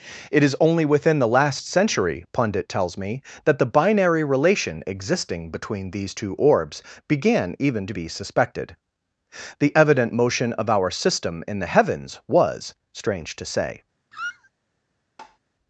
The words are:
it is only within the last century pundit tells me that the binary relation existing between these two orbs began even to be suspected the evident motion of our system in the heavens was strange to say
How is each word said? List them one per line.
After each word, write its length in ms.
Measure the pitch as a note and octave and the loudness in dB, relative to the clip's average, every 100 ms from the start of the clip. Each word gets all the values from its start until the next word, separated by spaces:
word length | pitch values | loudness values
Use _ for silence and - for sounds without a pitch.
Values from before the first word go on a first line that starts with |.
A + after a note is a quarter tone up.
| - - - | -18 -18 0
it 100 | D3 | 4
is 160 | D3 C3+ | 4 4
only 240 | D#3+ E3 | 4 4
within 360 | D3+ D3 D#3+ D#3 | 4 4 4 2
the 80 | A#2 | 4
last 400 | B2 D3 C#3 - | 4 2 -2 -2
century 580 | F3+ G#3+ - F2+ D2 - | 0 2 2 -2 -2 -6
pundit 340 | - A2+ G2+ - | -2 0 -2 -4
tells 300 | A2 F2+ - | -4 -4 -4
me 240 | G2 B2+ - - | -8 -8 -12 -2
that 140 | - C#3 | 0 2
the 80 | B2+ | 2
binary 560 | D3 F3+ G#3+ F#3 D#3+ | 4 4 4 2 2
relation 600 | D3 C3+ E3 G3 - D#2+ - | 2 2 4 2 -2 -6 -8
existing 640 | G2 G2 F3+ - F2 E2 | -8 -4 -4 -2 -8 -6
between 400 | D#2 - G#2 F#2+ | -10 -6 -6 -6
these 240 | G2+ G2 | -6 -8
two 200 | - G2+ - | -6 -8 2
orbs 460 | C#3+ A2+ D#2 - - - _ | 4 4 0 -12 -20 -20 _
began 480 | D3 G#3 A3 G#2+ - | 0 2 0 -2 -2
even 280 | C#3 A2+ F#2+ | -2 -2 -6
to 60 | |
be 180 | F#2+ D#2+ | -8 -8
suspected 680 | - G2 - A#2+ - C2+ - _ _ _ _ _ - - - | -10 -4 0 0 -2 -10 -14 _ _ _ _ _ -20 -18 -2
the 180 | C#3+ D#3 | 2 4
evident 380 | D3+ C3+ A#2 | 4 4 2
motion 400 | A#2 A#2+ - A#2+ | 0 0 0 -4
of 160 | A#2 G#2+ | -2 0
our 220 | G#2+ F2+ | 0 0
system 520 | - F#3 - G2 E2+ - | -2 -2 -2 -6 -8 -8
in 100 | G2+ | -8
the 80 | G2+ | 0
heavens 540 | G#3 G3+ D#2+ C2+ - - | 2 2 -4 -8 -18 0
was 480 | D3+ G2+ A#1+ - _ _ | 2 2 -2 -14 _ _
strange 440 | - - F#2+ D2+ - | -8 -6 -6 -8 -12
to 80 | F2 | -6
say 360 | - D2+ - _ _ _ - C6+ C6+ C6+ _ _ _ _ _ _ - - _ _ _ | -4 -6 -10 _ _ _ -12 -12 -12 _ _ _ _ _ _ _ -20 -20 _ _ _